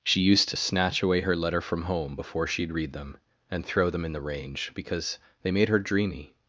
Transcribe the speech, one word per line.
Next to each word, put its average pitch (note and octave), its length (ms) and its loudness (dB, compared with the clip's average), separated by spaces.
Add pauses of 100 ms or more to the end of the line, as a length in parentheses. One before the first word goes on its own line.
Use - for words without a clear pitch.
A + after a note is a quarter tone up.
She - 180 2
used G2 280 6
to - 80 -6
snatch F#2 460 0
away F2+ 200 4
her F2 140 0
letter E2+ 260 0
from E2 220 -4
home D#2+ 320 -4
before D#2+ 340 -2
she'd E2+ 240 -2
read D#2+ 220 -4
them, C#2 240 -10 (320)
and E2+ 160 -4
throw F2+ 240 2
them E2+ 160 -2
in D#2+ 80 -4
the D2+ 80 -6
range C#2 540 -6
because - 440 -6 (240)
they F#2+ 80 0
made G#2 180 4
her G#2+ 100 4
dreamy.... G2 560 -2 (140)